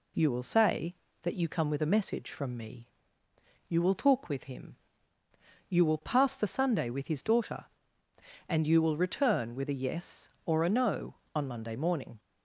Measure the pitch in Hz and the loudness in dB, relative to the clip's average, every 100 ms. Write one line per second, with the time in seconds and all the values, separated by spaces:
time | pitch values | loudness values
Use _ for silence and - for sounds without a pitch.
0 | _ - 156 120 123 226 208 - 170 - | _ 0 0 0 0 2 2 0 -6 -10
1 | _ _ 180 180 165 - 151 147 151 214 | _ _ -6 -2 -2 0 0 0 2 0
2 | - 135 - - 131 120 110 120 117 _ | 0 -8 -8 -8 -6 -6 -8 -12 -18 _
3 | _ _ _ _ _ _ _ 170 175 190 | _ _ _ _ _ _ _ 0 2 2
4 | 285 262 - 139 - 123 - 127 _ _ | 2 2 0 -6 -6 -12 -14 -18 _ _
5 | _ _ _ _ _ _ _ 175 160 156 | _ _ _ _ _ _ _ 2 4 2
6 | - 247 269 - 196 - 269 202 120 127 | 2 2 2 0 -2 0 0 2 0 -4
7 | 135 147 - 233 - - - _ _ _ | -4 -4 2 2 0 -10 -10 _ _ _
8 | _ _ - - - 160 156 165 160 151 | _ _ -20 -20 -2 0 4 4 4 0
9 | 180 - 269 156 117 120 135 139 127 151 | -2 2 2 2 0 -4 -4 -2 -2 -2
10 | - - - _ - 160 170 226 240 135 | -6 -8 -10 _ -2 0 2 2 2 -2
11 | 120 - _ 151 139 117 113 113 165 165 | -6 -14 _ -2 -2 -4 -6 -2 0 -2
12 | - 113 _ _ | -4 -14 _ _